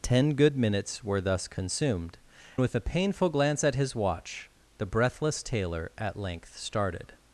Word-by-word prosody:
Ten 130 +4 +4
good 145 +1 +6
minutes 105 -2 0
were 100 -2 0
thus 95 -1 0
consumed, 90 - -2 0.4
with 125 -1 +2
a 120 - +2
painful 185 +4 +1
glance 145 -2 +2
at 145 -3 +4
his 135 -1 0
watch 95 -7 -3 0.3
the 105 - -3
breathless 125 +9 +1
tailor 85 -7 -3
at 100 -2 -5
length 90 -5 -8
started. - - -3
115 Hz, 155 wpm, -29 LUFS, 95-140 Hz, 0.4 s, good